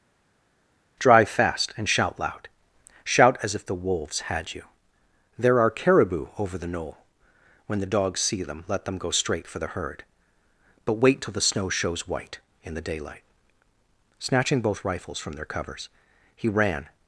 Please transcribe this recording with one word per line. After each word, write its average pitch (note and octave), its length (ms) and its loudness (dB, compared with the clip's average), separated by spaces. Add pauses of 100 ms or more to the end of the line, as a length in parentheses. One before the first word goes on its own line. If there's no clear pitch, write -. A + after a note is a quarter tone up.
(1000)
Drive A2+ 300 8
fast - 480 0
and G#2+ 120 -4
shout - 300 0
loud. - 300 -8 (560)
Shout C3 360 6
as G#2 140 -4
if G2 100 -8
the G2 100 -4
wolves F2+ 460 -4
had E2 320 -6
you. D#2+ 100 -12 (760)
There B2 220 4
are A2+ 100 4
caribou G2 560 4 (100)
over F#2 220 -6
the E2+ 80 -8
knoll. E2 300 -8 (680)
When G#2 120 -2
the G2 80 -2
dogs F#2+ 320 0
see F#2 240 -4
them D#2 240 -10
let G2 180 -4
them F#2+ 120 -6
go F2 140 -6
straight - 360 -2
for F2+ 140 -12
the - 80 -6
herd. D2+ 340 -8 (840)
But A2+ 160 0
wait C3+ 200 6
till G#2+ 120 -10
the G2+ 80 -4
snow F#2+ 280 0
shows E2+ 400 -4
white - 300 -8 (260)
in F2 100 -12
the D#2+ 60 -6
daylight." D#2 420 -10 (960)
Snatching B2+ 420 0
both G#2 220 -2
rifles - 380 -6
from D#2 140 -10
their D2+ 100 -10
covers, - 440 -10 (460)
he - 140 -2
ran G2 400 0 (180)